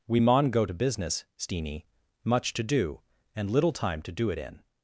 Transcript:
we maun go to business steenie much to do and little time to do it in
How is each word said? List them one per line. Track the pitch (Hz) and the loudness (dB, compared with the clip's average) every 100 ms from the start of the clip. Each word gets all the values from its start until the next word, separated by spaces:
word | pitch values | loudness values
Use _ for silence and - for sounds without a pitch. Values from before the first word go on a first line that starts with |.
| - | 2
we | 117 | 4
maun | 117 131 143 | 6 6 4
go | 113 | 2
to | 107 | 0
business | 87 131 110 82 - - _ | 0 -2 -2 -4 -6 -10 _
steenie | - 90 78 76 _ _ _ _ | -6 -4 -4 -8 _ _ _ _
much | 110 120 - | 0 0 0
to | - | -6
do | 113 143 85 67 _ _ _ 107 | 0 0 0 -6 _ _ _ -6
and | 101 | 0
little | 123 165 | 2 2
time | 131 101 78 | 0 -4 -4
to | 80 | -8
do | 87 113 | -4 -2
it | 80 | -2
in | 64 - _ _ | -8 -14 _ _